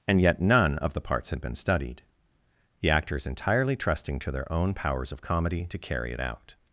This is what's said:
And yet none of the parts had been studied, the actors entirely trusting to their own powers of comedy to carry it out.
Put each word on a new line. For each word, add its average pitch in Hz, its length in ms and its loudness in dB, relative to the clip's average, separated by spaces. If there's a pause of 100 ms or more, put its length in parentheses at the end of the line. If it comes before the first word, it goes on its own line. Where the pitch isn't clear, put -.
And 95 140 6
yet 87 200 4
none 92 380 4
of 76 140 -2
the 76 80 -4
parts - 280 -2
had 67 120 -4
been 62 140 -6
studied, 69 460 -2 (800)
the 82 80 2
actors 76 380 0
entirely 123 480 0
trusting 76 440 -2
to - 120 -4
their 67 200 -6
own 87 220 2
powers 65 380 -2
of 71 100 -12
comedy 85 480 -2
to - 100 -8
carry 60 340 -4
it 60 80 -6
out. 62 340 -8 (180)